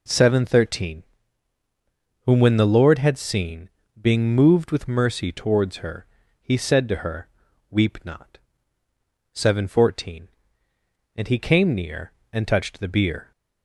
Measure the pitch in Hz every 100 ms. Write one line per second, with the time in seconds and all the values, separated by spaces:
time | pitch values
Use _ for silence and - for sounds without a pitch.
0 | - - 123 131 123 120 113 - 87 78
1 | _ _ _ _ _ _ _ _ _ _
2 | _ _ - 123 120 113 104 110 139 147
3 | 147 135 - 107 85 82 85 _ _ -
4 | 110 113 113 120 147 175 160 147 - 123
5 | 123 - 90 - 110 107 95 - 82 90
6 | _ _ _ _ - 127 - 135 120 95
7 | 85 80 - _ _ _ _ 104 110 -
8 | - 78 - _ _ _ _ _ _ _
9 | _ _ _ - 110 104 98 - 117 -
10 | - 82 85 _ _ _ _ _ _ _
11 | _ - 104 123 - 165 190 104 82 80
12 | 80 _ _ 110 107 95 - - 95 104
13 | 92 - - _ _ _